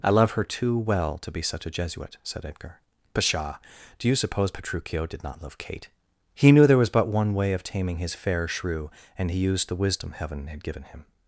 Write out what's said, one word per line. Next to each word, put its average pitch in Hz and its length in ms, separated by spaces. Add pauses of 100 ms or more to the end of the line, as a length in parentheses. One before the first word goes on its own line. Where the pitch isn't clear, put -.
I 98 60
love 110 220
her 107 120
too 120 340
well 92 420
to - 120
be 82 100
such - 240
a 82 60
Jesuit,' 87 520
said - 220
Edgar.' 85 340 (340)
Pshaw! 80 440 (420)
do - 80
you 127 80
suppose 101 360
Petruchio - 580
did - 160
not 78 200
love 71 140
Kate? - 320 (440)
He 143 180
knew 147 160
there 135 100
was 117 120
but 113 180
one 104 260
way 98 200
of 92 100
taming 92 340
his 87 180
fair 85 320
shrew, 80 440 (260)
and 90 140
he 92 80
used 95 280
the - 80
wisdom 87 380
Heaven 73 340
had 76 160
given 73 200
him.' 73 220 (220)